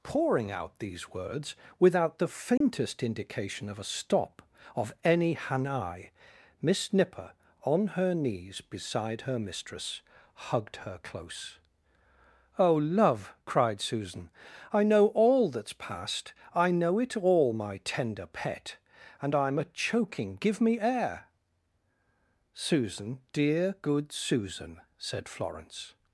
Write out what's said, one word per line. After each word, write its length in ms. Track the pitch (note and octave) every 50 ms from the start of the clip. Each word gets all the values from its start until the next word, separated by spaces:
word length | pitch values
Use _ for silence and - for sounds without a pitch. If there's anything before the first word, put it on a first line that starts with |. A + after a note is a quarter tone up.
| _
Pouring 460 | - - C#4 E4+ D#4 G#3+ C#3+ A2 G2+
out 300 | G2 F2+ E2+ F#2+ _ _
these 300 | - G2 F2+ E2+ - -
words, 460 | - F#2 F#2 D#2+ - D3+ D3 - - - - - - _
without 380 | F3+ F#3 E3+ F3+ E3 D#3+ -
the 100 | - F3+
faintest 760 | - - - - - B3 C4 D4+ B3 - - A#2+ - - - C3+
indication 680 | A#2 G#2+ A2 G2+ - - B2 G2+ G2 - - G#2 G2+
of 80 | G2+
a 60 | G#2+ G2
stop, 580 | - - - - _ G3+ E3+ G2 - _ - - _ _ _ - - -
of 180 | - A2 A2+ - _ -
any 320 | E3+ E3+ E3+ E3+ E3 D3+
hanai, 760 | - - - C3 C3 C3 C#3 C#3 B2+ G2 F2 F2+ F2+ F2 - _ _ - - - - - _ _ _
Miss 300 | - D3+ F#3+ - - -
Nipper, 420 | - F#3+ E3+ - - - F#2 E2+ - _ _ _ _ _ -
on 240 | C3 D3 F3+ G#3+ F#3
her 260 | D#3 F3+ F#3 F#3 F3
knees 460 | E3 D3 B2 G2+ F2+ F2 G2 F#2+ -
beside 600 | - _ - F#2+ - - - A#2+ G#2+ A2 A2+ A2
her 160 | - C3+ C3
mistress, 640 | A#2 G#2+ F#2+ E2+ - - - F#2 E2+ - - - - _ _ - - - _ _
hugged 440 | - - - - A#2+ G#2 - -
her 220 | - - G#2+ F#2+ F2 -
close. 560 | - - F#2 E2 E2+ - - - - - - _ _ _ _ _ _ _ _ _ _ _ _ _ _ _ _ _ _ _
"Oh 160 | - F#3+ F3 E3
love!" 600 | D3+ D3 D3+ E3+ G#3 A3 E3+ B2 G#2 G2 - - _ _
cried 340 | - - D#3 B2 A#2 G#2 F#2+
Susan, 520 | - - B2 A2 G#2 F2+ - F#2 F2 E2 _ - - - - - - - -
"I 100 | G#3 G#3
know 240 | G#3+ G#3+ G#3 G3+ G#3+
all 400 | - G#3+ A3 A#3+ C4 C4+ A#3 E3
that's 240 | B2 A2+ G#2 - -
past 600 | _ - - G2+ E2+ F#2+ - - - - - - _ - - -
I 180 | F3 F3 F3+
know 260 | F3+ F3 E3+ E3+ F3+
it 180 | A3 B3+ B3 -
all 380 | A3 F3 F#3 F#3 E3+ C#3+ B2 A2
my 240 | A2 G#2 G#2 G2 G2 _
tender 420 | - - - C3+ A2+ G#2 F#2+ F2+
pet 520 | - - - - C3+ - - _ - - - _ _ _ - - - - _
and 140 | C#3 C#3+ D3
I'm 240 | C#3+ C#3 C3+ C#3 D#3
a 80 | -
choking 680 | - _ - - - - A#3+ A3 - - - A2+ F#2+ F#2+
give 260 | F#2+ - G#3 G#3 -
me 180 | A#3 A3+ A#3 A3+
air!" 480 | G3+ A#3+ B3+ B3 G3 A2+ E2+ - - _ _ _ _ _ _ _ _ _ _ _ _ _ _ _ _ _ _ _ _ _ _ _ _ _ _
"Susan, 680 | - - - F3+ C#3+ A#2 G2 F2 - G2+ A2 C3 C3 _ _ -
dear 420 | D3 D3 D3 D3+ E3 F3+ G3 G3 _
good 320 | - D3 C#3+ D3 D3 D3 -
Susan!" 640 | - - - D#3 B2 G2+ F#2 - - E2 E2 E2 - - _ _
said 320 | _ - - - G2 F2+ -
Florence. 680 | - - G#2+ E2+ E2 E2 E2 - - - - - _ _ _ _